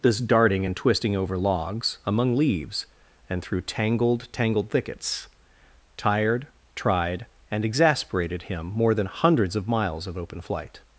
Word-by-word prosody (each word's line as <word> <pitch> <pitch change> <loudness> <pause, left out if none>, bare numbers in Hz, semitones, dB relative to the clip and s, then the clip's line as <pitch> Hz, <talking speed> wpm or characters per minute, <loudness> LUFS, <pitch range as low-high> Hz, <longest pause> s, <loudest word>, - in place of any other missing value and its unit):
This 120 -5 +4
darting 115 -5 +4
and 95 -1 -2
twisting 105 +2 +2
over 95 -1 -1
logs, 95 +3 -1
among 120 +5 +2
leaves, 120 - 0 0.4
and 90 -1 -4
through 95 -3 -4
tangled 120 +2 0
tangled 110 -3 0
thickets, - - -2 0.7
tired, 110 +6 +1 0.3
tried, 90 +4 0 0.3
and 105 +1 -1
exasperated 110 - +2
him 85 -3 -7
more 110 +3 +2
than 105 -3 -1
hundreds 110 - +3
of 105 - -5
miles 95 -7 -1
of 90 - -8
open 85 -2 -9
flight. - - -7
105 Hz, 140 wpm, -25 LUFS, 95-115 Hz, 0.7 s, This